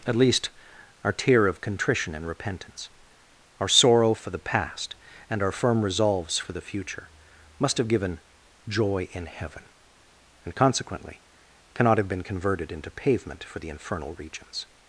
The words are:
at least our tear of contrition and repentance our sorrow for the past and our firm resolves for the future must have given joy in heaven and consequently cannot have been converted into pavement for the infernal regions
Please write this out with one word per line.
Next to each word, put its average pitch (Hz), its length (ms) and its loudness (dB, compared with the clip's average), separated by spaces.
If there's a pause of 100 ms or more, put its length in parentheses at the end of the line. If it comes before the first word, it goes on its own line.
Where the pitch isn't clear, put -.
at 120 100 0
least 120 340 4 (540)
our 101 100 0
tear 117 340 4
of 90 140 -2
contrition 101 540 -2
and 80 120 -8
repentance - 640 -10 (680)
our 98 80 0
sorrow 117 460 8
for - 180 -6
the 90 80 -6
past - 560 -4 (340)
and 104 140 0
our 95 80 0
firm 113 320 2
resolves 95 540 0
for - 160 -6
the 87 80 -8
future - 500 -10 (480)
must 143 180 0
have 120 100 0
given 98 320 0 (480)
joy 98 440 0
in 87 160 -8
heaven - 360 -12 (800)
and - 120 -10
consequently - 680 -2 (520)
cannot 113 240 4
have 101 100 0
been 92 160 -4
converted 92 500 -4
into 80 180 -10
pavement - 540 -2
for - 160 -12
the 80 100 -10
infernal 78 440 -8
regions - 520 -14 (220)